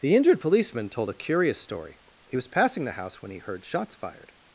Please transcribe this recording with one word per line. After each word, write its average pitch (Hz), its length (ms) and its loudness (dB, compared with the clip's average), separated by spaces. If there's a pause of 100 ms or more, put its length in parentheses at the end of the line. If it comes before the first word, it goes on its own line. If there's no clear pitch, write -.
The 151 140 4
injured 294 260 6
policeman 156 500 2
told 104 220 -2
a 95 40 -6
curious 160 460 0
story. 82 380 -12 (300)
He 131 100 -4
was 127 120 -4
passing 185 360 0
the 92 160 -8
house 92 220 -10
when 101 100 -12
he 95 60 -12
heard 95 260 -10
shots - 320 -6
fired. - 380 -14 (200)